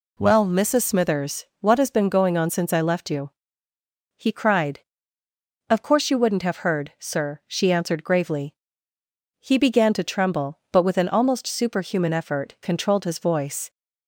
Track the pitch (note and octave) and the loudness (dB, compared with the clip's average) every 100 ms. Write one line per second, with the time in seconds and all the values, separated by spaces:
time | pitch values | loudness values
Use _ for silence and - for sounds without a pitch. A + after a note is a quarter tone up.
0 | _ _ G3+ A3 G3 F3+ G#3 B3+ - F#3+ | _ _ 4 4 4 0 2 0 0 0
1 | F3+ D3 C#3+ - - _ G3 A#3+ C4+ A3 | 0 -2 -4 -8 -14 _ 2 2 2 0
2 | G3 F#3+ F#3 E3+ E3 - F3 E3 E3 E3+ | 2 2 2 0 0 -2 -2 0 0 -2
3 | - D3 C#3+ _ _ _ _ _ _ _ | -4 -8 -8 _ _ _ _ _ _ _
4 | _ _ A3+ - A3 G3 D3 C#3 _ _ | _ _ -4 0 0 2 -2 -6 _ _
5 | _ _ _ _ _ _ _ A3+ - D4 | _ _ _ _ _ _ _ -2 2 0
6 | - C4 A#3 G3 F3+ E3 F#3 D#3 D3 _ | 2 0 2 0 -2 -2 -2 -2 -6 _
7 | - E3+ D3 D3 _ - F#3+ F3 E3+ E3 | -6 -4 -4 -8 _ -2 2 2 0 -6
8 | - F#3 E3+ D3 C#3+ _ _ _ _ _ | 0 -2 0 -6 -6 _ _ _ _ _
9 | _ _ _ _ - C4 C4+ A3+ A3 G#3 | _ _ _ _ 0 2 4 4 2 2
10 | E3+ - F#3+ D#3+ C#3 - _ F#3 F3+ F#3 | -4 -2 -2 -2 -6 -10 _ 2 2 0
11 | F3+ G3+ B3+ B3 - - - G3 F3+ F#3+ | 0 2 2 0 -4 -4 -2 -2 -4 -2
12 | E3 D#3+ - C#3+ C#3 _ - E3+ - G3+ | 0 -2 -4 -6 -6 _ -4 -2 0 0
13 | F3 D#3+ F3 D#3+ C#3+ - - _ _ _ | 0 -4 -2 -2 -4 -8 -12 _ _ _